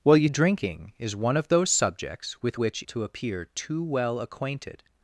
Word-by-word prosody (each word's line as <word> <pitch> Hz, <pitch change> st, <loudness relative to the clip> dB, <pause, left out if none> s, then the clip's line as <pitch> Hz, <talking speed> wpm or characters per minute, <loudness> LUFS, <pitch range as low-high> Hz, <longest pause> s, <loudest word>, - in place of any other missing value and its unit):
Well, 150 Hz, +1 st, +10 dB
you 155 Hz, 0 st, +5 dB
drinking 140 Hz, -, +1 dB
is 110 Hz, -3 st, -5 dB
one 120 Hz, +7 st, +1 dB
of 155 Hz, -1 st, 0 dB
those 170 Hz, +3 st, +5 dB
subjects -, -, 0 dB
with 120 Hz, -1 st, -2 dB
which 115 Hz, -2 st, -1 dB
to 115 Hz, -3 st, -5 dB
appear 100 Hz, -5 st, -6 dB
too 160 Hz, +1 st, -4 dB
well 125 Hz, -6 st, -1 dB
acquainted. 135 Hz, +3 st, -7 dB
125 Hz, 180 wpm, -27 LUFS, 115-155 Hz, -, Well